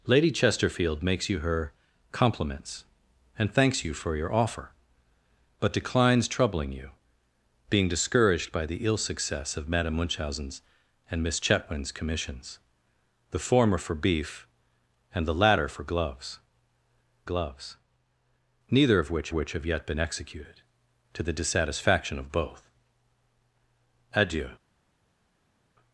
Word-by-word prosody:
Lady 145 +8 +6
Chesterfield 80 - +1
makes 90 0 0
you 100 -3 0
her 80 -1 -3 0.4
compliments, 70 -1 -1 0.5
and 105 -2 -1
thanks 130 +1 +4
you - - -4
for 85 -2 -4
your 80 +6 -4
offer; 115 +1 0 0.9
but - - 0
declines 125 -2 +4
troubling 90 - 0
you, 65 0 -12 0.8
being 100 -3 +4
discouraged 85 -2 +3
by 80 - -3
the 85 +8 -6
ill 110 0 +3
success 105 -5 -3
of 80 -1 -8
Madame 85 -1 0
Munchausen's 75 -5 -4 0.5
and 85 -2 -3
Miss 85 0 0
Chetwynd's 70 -3 0
commissions, 80 -5 -6 0.7
the - - -4
former 120 -7 +5
for 85 - -5
beef, 80 -1 -2 0.7
and 80 - -2
the 85 - +1
latter 105 +4 +5
for 75 - -11
gloves 75 -5 -5 0.8
gloves; 80 -6 -6 0.9
neither 125 -3 +6
of - - -2
which 80 -3 -4
which - - -3
have - - -6
yet - - -2
been - - -4
executed, - - -6 0.5
to - - -5
the - - -3
dissatisfaction - - +1
of 65 +1 -12
both. - - -4 1.4
Adieu. 85 -11 +1
85 Hz, 125 wpm, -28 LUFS, 75-105 Hz, 1.4 s, Lady